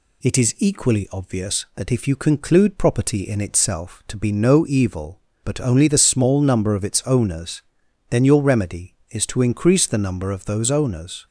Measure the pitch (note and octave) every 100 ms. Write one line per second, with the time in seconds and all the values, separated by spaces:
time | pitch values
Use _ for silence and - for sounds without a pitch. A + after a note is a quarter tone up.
0 | _ _ C3 B2+ A2+ - G3 G3 C3 G#2+
1 | F#2+ F#2+ F2+ F#2 G2 - - - F#2+ A#2+
2 | - C3+ D#3 D3 - E3+ G3+ - - -
3 | - G#2 F#2+ G2+ G2+ - - E2+ F2 -
4 | - G2+ G#2+ G#2 A#2 D3 E3 C3+ A#2 E2+
5 | D2+ F2+ _ _ - - B2+ B2+ D3 C#3
6 | - B2+ B2+ C#3 C#3+ A#2+ G#2+ G#2 G2+ -
7 | - C3 G#2+ D#2+ E2+ - _ _ _ _
8 | _ A#2+ C3+ D3 C#3 B2 F2+ F2 F2+ _
9 | _ A2 - B2+ B2 A2+ F3 F#3 - A2
10 | G2 F2+ F#2+ G2 - G#2+ A2+ D3 C#3+ E2
11 | F2+ - -